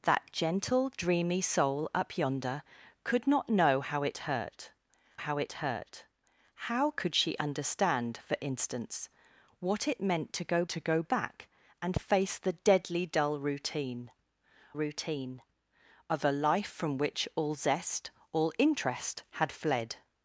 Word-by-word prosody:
That - - +3
gentle, 200 +11 +2
dreamy 175 +1 +2
soul 145 -4 +2
up 185 - -1
yonder 135 -3 -1 0.4
could 245 +2 +1
not 280 0 +4
know 170 -11 +6
how 145 +1 -2
it 145 - -1
hurt - - -5 0.4
how 150 -1 -3
it 145 - -2
hurt. - - -5 0.5
How 270 +6 +1
could 180 - -3
she - - +4
understand, 145 - 0
for - - -2
instance, 130 -3 -3 0.5
what 200 +9 -1
it 275 -9 0
meant 175 -5 0
to 175 - -2
go 170 0 +2
to 165 - -3
go 160 0 +2
back 165 - -2 0.3
and 180 +1 -1
face 195 -1 +2
the 185 - 0
deadly 180 -1 +3
dull 150 -2 +1
routine 140 -4 -4 0.6
routine 150 -4 -4 0.7
of - - -1
a 145 - +5
life 150 +8 +2
from 150 -5 -3
which 145 +1 0
all 155 -1 0
zest, 145 +3 0 0.2
all 160 0 +2
interest, 295 +4 +2
had - - 0
fled? - - -1
160 Hz, 140 wpm, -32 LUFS, 145-185 Hz, 0.7 s, know